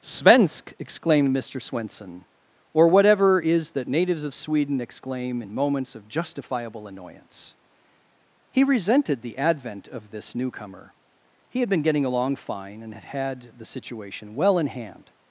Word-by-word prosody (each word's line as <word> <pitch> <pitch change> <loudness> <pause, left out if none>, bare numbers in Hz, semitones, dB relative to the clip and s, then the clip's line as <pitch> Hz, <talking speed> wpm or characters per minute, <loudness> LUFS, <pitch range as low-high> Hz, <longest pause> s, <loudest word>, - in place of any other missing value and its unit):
"Svensk!" - - +5
exclaimed 150 -4 +2
Mister 135 0 -3
Swenson, 105 -7 -8 0.5
or 160 +1 +7
whatever 195 0 +6
is 165 -1 +1
that 135 -5 -5
natives 165 +2 0
of 145 -2 -6
Sweden 145 -2 -1
exclaim 125 0 -6
in 105 -3 -11
moments 140 -2 -2
of 105 -2 -16
justifiable 120 -6 -6
annoyance. 95 -2 -15 1.0
He 265 - +4
resented 245 - +2
the 120 +1 -10
advent 135 -9 -2
of 105 -4 -13
this 105 -1 -9
newcomer. 120 -5 -8 0.6
He 255 - -3
had 245 - 0
been 190 -5 +2
getting 150 -2 +1
along 125 +2 -1
fine 100 -1 -10
and 110 -1 -12
had 110 - -17
had 130 -3 -7
the 115 - -15
situation 105 -2 -11
well 185 +5 +3
in 155 - 0
hand. 120 -6 -13
130 Hz, 150 wpm, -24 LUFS, 115-160 Hz, 1.0 s, or